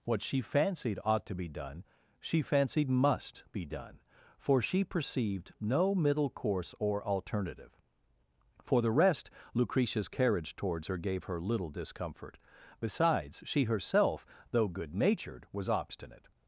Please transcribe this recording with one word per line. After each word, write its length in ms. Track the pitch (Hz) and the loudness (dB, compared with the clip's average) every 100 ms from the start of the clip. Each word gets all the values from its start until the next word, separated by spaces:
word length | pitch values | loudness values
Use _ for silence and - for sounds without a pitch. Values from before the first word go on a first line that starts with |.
What 200 | - 110 | 0 -2
she 180 | - 135 | 0 -2
fancied 580 | 117 143 175 180 120 90 | 0 2 2 0 -2 -2
ought 200 | 107 110 - | 2 0 0
to 80 | |
be 120 | 95 85 | -6 -4
done, 360 | 73 69 76 - _ _ _ | -6 -8 -8 -14 _ _ _
she 220 | - 165 | -2 0
fancied 480 | - 143 135 160 139 | 2 2 4 2 2
must 540 | 127 143 120 - - - | 4 4 2 -4 -18 -8
be 160 | 98 78 | -6 -4
done; 320 | 73 60 - _ - - _ | -8 -8 -18 _ -20 -20 _
for 200 | - 135 | 2 2
she 240 | - 185 | 2 0
perceived 720 | 196 170 - - 110 98 - - | 0 -2 -2 -2 -2 -2 -8 -6
no 340 | 107 139 190 | -2 0 2
middle 380 | 196 147 147 147 | 2 2 2 0
course 420 | - 110 95 87 - | -2 -2 0 -4 -2
or 260 | 104 101 | 0 0
alternative. 760 | 101 98 - 107 92 69 60 _ _ _ _ _ _ _ _ - | 0 -2 0 -2 -2 -6 -16 _ _ _ _ _ _ _ _ -20
For 180 | - 127 | 0 2
the 120 | 113 | 4
rest, 360 | 117 185 156 - - - | 4 4 2 -8 -20 -4
Lucretia's 540 | 120 120 135 120 113 98 | 0 2 2 2 0 -2
carriage 480 | - 127 98 78 | 2 4 4 -2
towards 320 | - 98 82 80 | -4 -2 -2 -2
her 100 | 92 | -2
gave 280 | 98 95 | -2 -2
her 160 | - 85 | -2 -4
little 280 | 92 117 85 | 0 -2 -2
discomfort. 680 | 73 80 - 85 - - - _ - - - | -6 -8 -6 -8 -8 -14 -16 _ -20 -20 -6
Besides, 640 | 113 - 165 123 76 - | -6 2 2 2 -2 -12
she 200 | - 147 | -4 0
herself, 600 | 113 107 - 202 156 78 - - - | 2 0 2 2 2 0 -10 -20 -2
though 180 | 117 107 | 0 0
good 260 | 87 80 | -2 -4
natured, 520 | 87 156 226 90 65 - | 0 2 0 -4 -12 -8
was 160 | 101 98 | -6 -2
obstinate. 640 | 101 76 - - - _ _ | -2 -2 -12 -14 -16 _ _